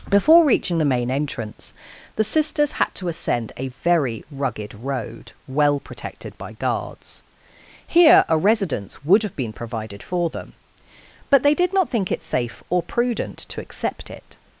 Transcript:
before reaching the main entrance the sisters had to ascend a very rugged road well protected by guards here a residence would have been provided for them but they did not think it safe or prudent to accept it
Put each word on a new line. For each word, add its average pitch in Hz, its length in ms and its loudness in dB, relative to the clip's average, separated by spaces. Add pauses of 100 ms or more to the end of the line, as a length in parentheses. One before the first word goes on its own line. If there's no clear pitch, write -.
before 311 340 6
reaching 180 340 2
the 160 80 2
main 123 260 2
entrance 131 600 -4 (420)
the 220 80 0
sisters - 500 0
had - 220 -4
to 180 120 -4
ascend 123 480 -2
a 131 160 -4 (120)
very 143 480 0
rugged 127 420 -4
road 117 600 -6 (140)
well 147 320 2
protected - 580 -8
by 98 160 -8
guards 107 720 -4 (600)
here 294 420 6
a 160 100 2
residence 160 680 0
would 175 200 4
have 202 120 -6
been 110 180 -4
provided 110 500 -8
for 175 260 -2
them 101 240 -8 (760)
but 269 140 4
they 294 100 4
did 349 180 2
not 381 180 0
think 196 220 -2
it 165 100 -2
safe - 480 -2
or 180 120 2
prudent 226 560 -2
to - 240 -6
accept - 480 -6
it - 280 -14 (240)